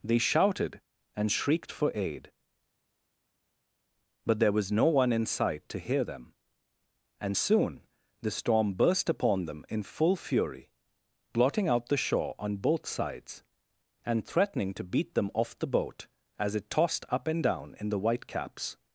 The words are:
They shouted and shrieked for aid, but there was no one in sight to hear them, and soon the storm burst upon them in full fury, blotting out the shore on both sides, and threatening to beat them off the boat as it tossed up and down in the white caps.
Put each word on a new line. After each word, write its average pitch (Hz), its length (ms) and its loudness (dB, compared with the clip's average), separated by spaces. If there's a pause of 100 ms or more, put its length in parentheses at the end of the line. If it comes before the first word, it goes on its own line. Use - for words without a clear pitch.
They 117 140 2
shouted 156 640 2 (340)
and 107 160 0
shrieked - 400 0
for 143 220 0
aid, 78 380 -4 (1900)
but 110 140 2
there 107 120 4
was 101 200 0
no 113 140 4
one 135 260 4
in 113 140 0
sight 90 440 -2
to 101 100 -6
hear 131 240 -2
them, 69 320 -8 (840)
and 101 160 -2
soon 123 440 2 (420)
the 110 80 0
storm 110 420 2
burst 135 360 2
upon 110 360 0
them 78 240 -8
in 110 140 -4
full 175 340 0
fury, 76 540 -2 (600)
blotting 135 360 2
out 120 200 0
the 143 80 2
shore 82 420 0
on 104 180 -2
both 135 300 0
sides, - 560 -8 (600)
and 113 220 -2
threatening 127 480 0
to 98 100 -6
beat 120 300 -2
them 101 200 2
off - 240 -2
the 151 80 -2
boat 98 400 -2 (320)
as 104 160 -2
it 104 160 -4
tossed - 400 0
up 131 160 -2
and 160 160 0
down 78 360 -2
in 104 120 -4
the 104 80 0
white 117 280 -2
caps. - 500 -8 (180)